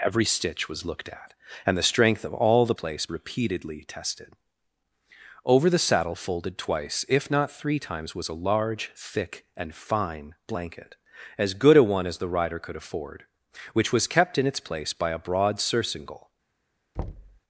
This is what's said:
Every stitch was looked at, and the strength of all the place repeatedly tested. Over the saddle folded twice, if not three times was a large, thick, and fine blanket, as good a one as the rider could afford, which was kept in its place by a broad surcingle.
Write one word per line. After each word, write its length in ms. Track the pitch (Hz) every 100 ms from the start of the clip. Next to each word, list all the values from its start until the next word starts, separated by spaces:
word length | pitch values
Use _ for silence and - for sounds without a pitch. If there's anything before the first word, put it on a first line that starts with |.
Every 240 | 95 110
stitch 420 | 107 - 87 76 -
was 180 | 78
looked 220 | 87 78 -
at, 260 | - - - - -
and 120 | - 92
the 60 |
strength 420 | - - 113 107
of 80 | 76
all 320 | - 110 120
the 100 | 117
place 340 | 113 82 76 -
repeatedly 720 | 82 - - 113 90 80 78
tested. 480 | - 82 - - - - _ _ _ _ _ _ _ - - -
Over 240 | - 131 170
the 100 | 170
saddle 360 | - 98 82
folded 420 | 85 - 87 92 90
twice, 480 | - 80 73 - -
if 220 | 135 -
not 200 | 143 143
three 280 | - 151 147
times 360 | - 82 78
was 140 | 90 82
a 160 | 82
large, 480 | 92 107 110 107 - -
thick, 480 | - 107 90 - _ -
and 180 | 82
fine 600 | 78 - 107 90 78 73 - -
blanket, 500 | 90 87 - - - _ - - -
as 180 | 101
good 220 | 95 135 156
a 80 |
one 220 | 107 98 90
as 120 | 82
the 100 | 92
rider 300 | 87 85 82
could 180 | - 80
afford, 480 | - 87 71 78 - _ _ - -
which 180 | 113 107
was 140 | 117 -
kept 320 | 165 180 -
in 80 | 135
its 140 | -
place 340 | - 80 73
by 160 | - 82
a 80 | 80
broad 420 | - 90 101 104
surcingle. 720 | - 120 110 - 71 - _ _ _ _ _ _ _ - - - - _